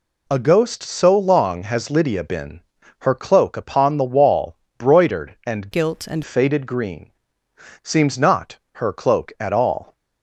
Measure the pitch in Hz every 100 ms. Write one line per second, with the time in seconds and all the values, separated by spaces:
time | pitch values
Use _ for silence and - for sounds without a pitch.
0 | _ _ _ 139 120 190 233 - - -
1 | 180 202 185 180 98 87 101 120 - 147
2 | 151 95 82 85 71 82 _ _ _ _
3 | 131 127 - 190 110 - - 139 139 147
4 | 131 127 139 85 - _ _ _ 123 165
5 | 165 92 73 - - 107 101 175 160 160
6 | - 160 147 127 139 147 127 123 104 80
7 | - _ _ _ _ _ - - - 160
8 | 147 127 156 127 - - _ - 110 -
9 | 135 101 - - 101 101 120 - - _
10 | _ _